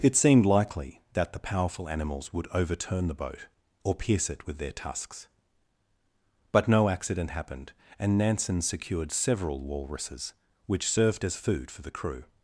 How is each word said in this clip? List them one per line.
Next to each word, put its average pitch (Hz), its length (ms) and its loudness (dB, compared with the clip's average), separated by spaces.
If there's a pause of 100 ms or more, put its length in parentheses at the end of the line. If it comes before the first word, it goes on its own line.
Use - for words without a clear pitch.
It 135 140 4
seemed 131 320 8
likely 98 560 2 (100)
that 87 180 0
the - 60 -14
powerful 90 500 -2
animals 76 460 -4
would 85 180 -4
overturn 90 540 0
the 82 80 -2
boat 69 320 -8 (380)
or 95 100 0
pierce - 380 0
it - 160 -10
with 73 100 -8
their 73 160 -6
tusks. - 560 -12 (1200)
But 107 180 6
no 110 180 6
accident 90 440 -2
happened, 69 420 -10 (240)
and 101 180 2
Nansen 101 460 2
secured 82 500 -4
several 90 480 -2
walruses, 71 720 -8 (340)
which 95 220 0
served 110 340 4
as 90 140 -2
food 73 340 -2
for - 120 -16
the 80 80 -10
crew. 65 340 -8 (200)